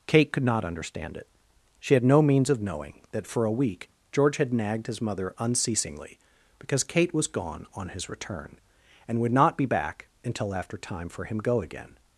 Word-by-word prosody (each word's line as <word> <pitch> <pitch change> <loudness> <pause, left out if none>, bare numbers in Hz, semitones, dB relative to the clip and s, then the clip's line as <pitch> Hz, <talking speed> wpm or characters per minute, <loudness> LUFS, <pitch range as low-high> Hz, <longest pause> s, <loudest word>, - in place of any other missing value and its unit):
Kate 155 -2 +6
could 150 -6 -1
not 115 -5 +1
understand 85 -2 -8
it. - - -14 0.5
She - - +3
had 125 -3 +4
no 140 +4 +8
means 140 -2 +5
of 140 -6 +2
knowing 75 -8 -7
that - - -5
for 120 - -1
a 110 - +1
week 115 -7 -2 0.2
George 145 +1 +4
had 145 -5 0
nagged 110 -1 -1
his 115 -4 -6
mother 95 -4 -4
unceasingly 115 - 0 0.4
because 135 -2 0
Kate 170 0 +2
was 155 -1 +2
gone - - -7
on - - -9
his - - -8
return, - - -10 0.5
and 115 0 -1
would 120 0 +1
not 140 +5 +6
be 140 - +1
back - - -2 0.2
until 105 -5 -4
after 90 - -7
time 85 +1 -10
for - - -10
him 110 - -6
go 120 +1 +1
again. - - -13
120 Hz, 195 wpm, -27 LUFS, 105-140 Hz, 0.5 s, no